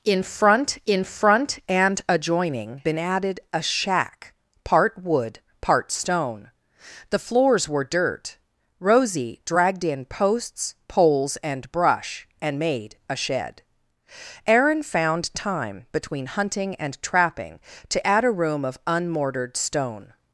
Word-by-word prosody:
In 195 -3 +2
front 215 +8 +3
in 195 -3 +2
front 215 +8 +3
and 190 +1 +3
adjoining 160 - -1
been 160 +1 -1
added 190 +3 -2
a - - -1
shack, - - -1 0.3
part 225 - +4
wood, 155 - -2 0.2
part - - +1
stone. 125 - -2 0.6
The 205 - +1
floors 245 -5 +3
were 145 -2 -1
dirt. 170 +6 -2 0.4
Rosie 195 - +2
dragged 180 +2 +2
in 140 -6 -3
posts, 210 - -2
poles, 145 -8 +3
and 135 -5 -6
brush 175 +1 0
and 150 -3 -3
made 130 -10 -3
a - - -3
shed. - - -4 0.9
Aaron 290 +8 +5
found 165 - -1
time 120 - -5
between 150 -3 -5
hunting 195 +3 -3
and 140 -4 -8
trapping 175 -2 +1 0.3
to - - -1
add 205 +3 +5
a 250 - +4
room 155 - -1
of 130 0 -5
unmortared 145 -7 -2
stone. 125 -10 -3
170 Hz, 125 wpm, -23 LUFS, 140-195 Hz, 0.9 s, Aaron